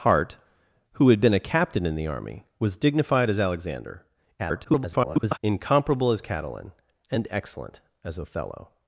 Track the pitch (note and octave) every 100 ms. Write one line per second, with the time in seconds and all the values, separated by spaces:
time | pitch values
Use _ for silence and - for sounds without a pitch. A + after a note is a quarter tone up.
0 | B2 E2 E2+ - _ _ _ _ _ -
1 | C3 A2 A#2 G2+ - D#3+ F3+ G#2 F2 D#2
2 | D#2 C2 G#1 A1 _ _ A2 F#2 D3 D3
3 | C#3+ C3 A#2+ G2+ F#2+ F2 E2+ C2 - -
4 | _ _ _ _ F2 E2 - D3+ C3 -
5 | B2 - G#2+ - G#2+ G2 - C#3+ C#3 C3
6 | B2+ A2 - D#2+ D2+ G#1+ G1+ _ _ _
7 | _ A#2 G#2+ G2+ - - A#1+ - _ _
8 | - E2+ D2 - G#1 G1+ - _